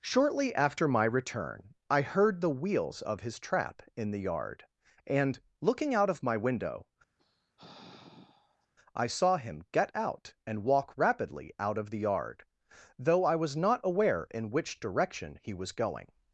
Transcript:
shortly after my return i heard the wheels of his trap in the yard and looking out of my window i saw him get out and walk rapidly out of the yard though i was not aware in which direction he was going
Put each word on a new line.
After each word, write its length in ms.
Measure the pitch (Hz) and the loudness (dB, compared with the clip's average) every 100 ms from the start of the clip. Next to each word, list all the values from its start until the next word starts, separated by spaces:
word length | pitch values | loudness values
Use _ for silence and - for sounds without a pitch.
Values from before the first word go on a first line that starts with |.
shortly 520 | - 247 285 285 269 | 2 4 4 2 0
after 320 | - 143 - 160 | 2 2 2 2
my 180 | 120 | 4
return 680 | 113 127 - 117 71 52 95 - _ | 4 2 -2 -6 -6 -8 -16 -20 _
i 140 | 143 | 2
heard 400 | 139 190 208 180 | 2 4 4 4
the 80 | 175 | -2
wheels 540 | 131 185 160 78 - | 0 0 0 -2 -6
of 180 | - 107 | -6 -4
his 160 | 117 - | -6 -10
trap 460 | - 185 - - - | -2 -2 -2 -8 -14
in 140 | - 104 | -6 -4
the 120 | 101 | -2
yard 440 | 95 82 52 - - _ _ _ | -2 -2 -4 -10 -18 _ _ _
and 340 | - 139 139 123 _ _ | -2 2 2 -2 _ _
looking 320 | 165 254 302 | -2 0 0
out 160 | 226 202 | 2 2
of 140 | 165 | 2
my 140 | 127 113 | -2 0
window 500 | 120 123 85 57 - _ _ _ _ _ _ _ - - - - - - - _ _ _ _ _ _ | 0 0 -4 -6 -14 _ _ _ _ _ _ _ -20 -20 -20 -20 -20 -20 -20 _ _ _ _ _ _
i 140 | - 117 | -4 -4
saw 300 | - 185 180 | 2 2 2
him 260 | 117 78 - | -2 -12 -2
get 180 | 151 202 | 0 0
out 420 | - 220 - - _ - | -2 -4 -6 -14 _ -6
and 160 | 107 | -4
walk 320 | 107 139 135 - | 2 2 2 0
rapidly 560 | 185 247 92 73 73 - | 0 2 -4 -8 -12 -4
out 180 | 101 107 | -2 -2
of 140 | 104 | -4
the 80 | 107 | -2
yard 460 | 104 95 60 - - _ _ - - - | 0 0 -2 -12 -20 _ _ -20 -20 -4
though 280 | 131 175 | 2 4
i 100 | 170 | 4
was 220 | 160 160 147 | 2 0 0
not 240 | 190 240 | 0 0
aware 460 | 190 180 214 90 - | 0 2 2 0 -4
in 200 | 113 110 | -8 -2
which 280 | 135 - - | -4 -4 -8
direction 600 | 107 101 190 - 76 73 | -4 -2 -2 -4 -12 -12
he 100 | - | -10
was 200 | 90 92 | -8 -8
going 340 | - 110 62 50 _ _ | -4 -4 -4 -14 _ _